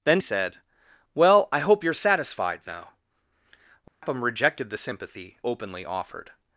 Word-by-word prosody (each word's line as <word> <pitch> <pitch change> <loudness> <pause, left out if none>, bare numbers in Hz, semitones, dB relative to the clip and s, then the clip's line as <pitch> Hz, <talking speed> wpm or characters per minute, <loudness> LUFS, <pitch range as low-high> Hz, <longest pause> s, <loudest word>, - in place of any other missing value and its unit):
Then 155 +5 +5
said: 95 - -3 0.5
"Well, 190 +6 +7
I 145 - +3
hope 205 +4 +3
you're 165 - +2
satisfied 200 +4 0
now." - - -13 0.9
Lapham 125 -2 -8
rejected 120 0 0
the 105 - -5
sympathy 95 +1 -9
openly 95 -6 -7
offered. 95 0 -9
135 Hz, 130 wpm, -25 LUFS, -, 0.9 s, Well